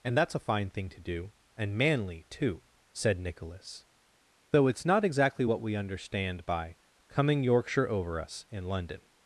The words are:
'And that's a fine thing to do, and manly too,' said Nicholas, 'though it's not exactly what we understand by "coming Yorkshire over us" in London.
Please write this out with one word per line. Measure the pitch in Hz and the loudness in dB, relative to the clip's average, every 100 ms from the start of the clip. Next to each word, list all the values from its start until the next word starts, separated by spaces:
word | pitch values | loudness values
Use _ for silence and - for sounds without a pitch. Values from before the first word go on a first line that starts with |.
'And | 131 123 | 2 2
that's | 170 | 2
a | 147 | 0
fine | - 104 101 | 0 0 0
thing | - 92 | -4 -8
to | - | -10
do, | 90 85 92 _ _ | -6 -6 -6 _ _
and | - 104 101 | -6 -4 2
manly | 147 143 95 82 - | 2 2 -2 -8 -14
too,' | - 139 85 _ _ _ | -4 -2 -2 _ _ _
said | - 113 90 | -2 0 0
Nicholas, | 90 - 85 90 - - _ _ _ _ _ _ _ | -4 -8 -12 -12 -16 -18 _ _ _ _ _ _ _
'though | 147 135 | 4 4
it's | 120 | 2
not | 165 202 | 2 4
exactly | 208 139 135 - | 4 4 2 2
what | 120 113 | 0 2
we | 110 | 0
understand | 104 98 95 - 101 95 87 | -2 -4 -8 -6 -4 -2 -4
by | 82 85 82 82 _ _ _ | -4 -4 -4 -12 _ _ _
"coming | - 143 147 | 0 2 2
Yorkshire | 123 123 - - 127 | 4 4 4 0 0
over | 104 85 82 | 0 -2 -4
us" | 80 - - | -6 -14 -12
in | 104 90 | -10 -4
London. | 95 87 - _ _ | -4 -4 -10 _ _